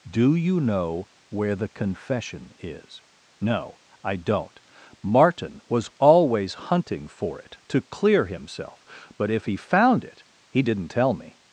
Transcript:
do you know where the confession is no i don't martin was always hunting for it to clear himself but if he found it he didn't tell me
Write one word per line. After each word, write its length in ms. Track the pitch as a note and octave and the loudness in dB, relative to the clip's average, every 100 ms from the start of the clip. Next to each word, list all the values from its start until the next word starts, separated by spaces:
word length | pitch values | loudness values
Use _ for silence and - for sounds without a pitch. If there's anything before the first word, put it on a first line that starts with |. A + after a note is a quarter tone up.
| - | -4
do 240 | A2 B2+ | 2 4
you 260 | E3+ E3+ F3+ | 4 0 0
know 500 | B2+ G2 E2+ E2+ G2 _ _ | 0 0 -2 -6 -10 _ _
where 260 | G#2 G#2 | -4 -2
the 120 | G2 G#2 | -2 -4
confession 880 | - G2+ F2+ - B2 - F2 F#2 - | -4 -6 -6 -6 -6 -6 -14 -18 -14
is 460 | F2+ C#2+ - - _ _ _ _ | -14 -14 -18 -20 _ _ _ _
no 360 | G#2 G#2 - - _ _ | -2 -2 -6 -18 _ _
i 120 | G2 | -6
don't 440 | G2 E2 G2+ - - _ - - - | -6 -2 -2 -4 -18 _ -20 -20 -12
martin 580 | G2 A#2+ E3+ - D2+ D#2+ _ | 0 4 4 2 -12 -14 _
was 220 | A#2 G#2 _ | -4 -4 _
always 560 | C#3 E3+ D3 A2 F#2+ | 6 6 6 0 -2
hunting 520 | - - F3+ - E2 D2 | -8 -2 -2 -2 -8 -10
for 300 | - F#2+ C2+ | -8 -8 -8
it 220 | - - - | -16 -20 -4
to 140 | C3+ | -4
clear 460 | - - G#3 G3 F#2+ | -4 -2 2 2 0
himself 580 | F2+ - - - - - - - - | -8 -12 -14 -14 -16 -20 -20 -20 -4
but 120 | G#2 | -2
if 180 | A2 - | 0 -2
he 100 | F#2+ | -6
found 480 | - F3+ B3 G3+ | 0 4 4 2
it 180 | - - _ _ _ | -2 -20 _ _ _
he 100 | B2+ | 0
didn't 260 | C3 G#2 E2+ | 0 -2 -2
tell 260 | A#2+ C3 | 0 0
me 220 | F#2 - _ _ | -2 -8 _ _